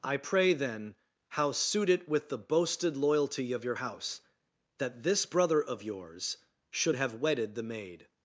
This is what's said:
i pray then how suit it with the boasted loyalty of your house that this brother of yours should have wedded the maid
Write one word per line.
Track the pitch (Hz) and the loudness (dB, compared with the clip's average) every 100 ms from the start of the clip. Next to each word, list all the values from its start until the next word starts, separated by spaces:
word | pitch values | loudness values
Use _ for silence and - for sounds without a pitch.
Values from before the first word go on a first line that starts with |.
i | 131 139 | -2 -4
pray | - 190 185 | 0 4 4
then | 151 135 110 107 - _ _ _ | 2 -2 -4 -10 -14 _ _ _
how | - 143 | 0 0
suit | 135 - 208 196 | 0 0 2 4
it | 180 165 | 2 2
with | 151 - | 0 0
the | 123 | -6
boasted | 101 156 165 - 175 139 | 2 2 2 0 0 2
loyalty | 143 151 143 - 123 | 4 4 2 -2 -2
of | 123 | -2
your | 120 | -2
house | 113 123 87 - - _ _ _ _ _ _ | -4 -4 -6 -8 -10 _ _ _ _ _ _
that | 131 123 | -6 -2
this | 135 196 - | 0 0 0
brother | 175 175 156 | 2 4 4
of | 143 113 | 2 -6
yours | 107 98 85 85 - - _ _ _ | -6 -8 -10 -10 -8 -10 _ _ _
should | - 165 | -2 0
have | 135 135 | 0 -2
wedded | 113 156 139 107 | 0 0 0 -2
the | 113 | -4
maid | 113 113 95 85 - _ | -6 -6 -8 -14 -20 _